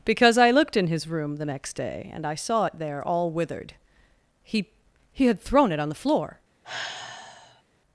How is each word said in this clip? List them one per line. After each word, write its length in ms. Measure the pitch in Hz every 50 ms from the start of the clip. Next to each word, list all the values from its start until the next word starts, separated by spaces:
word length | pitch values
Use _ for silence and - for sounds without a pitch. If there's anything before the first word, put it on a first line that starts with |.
| _
"Because 320 | - 220 - 247 233 220
I 140 | 240 247 240
looked 240 | 247 285 311 - -
in 120 | 214 185
his 200 | 160 165 156 151
room 300 | 160 165 160 151 147 147
the 80 | 147 151
next 280 | 147 135 143 - - -
day, 360 | - 131 110 65 85 - - -
and 120 | - 156
I 100 | 147 156
saw 300 | 147 - - 226 226
it 100 | 190 165 -
there 260 | 160 160 151 143 143
all 280 | - - 175 170 175 170
withered. 420 | 156 165 165 - 143 - - - - _ _ _ _ _ _ _ _ _ _ _ _ _
He 240 | _ - - 220 180 _ _ _ _ _ _ _ _ _
He 140 | _ - 269
had 160 | 240 214 175
thrown 320 | - - 226 277 285 208
it 60 | 156 147
on 100 | 147 151
the 60 | 156
floor!" 440 | - - 269 311 208 151 - - _ _ _ _ _ _ - - - - - - - - - - - - - - - - - - _ _ _ _ _ _ _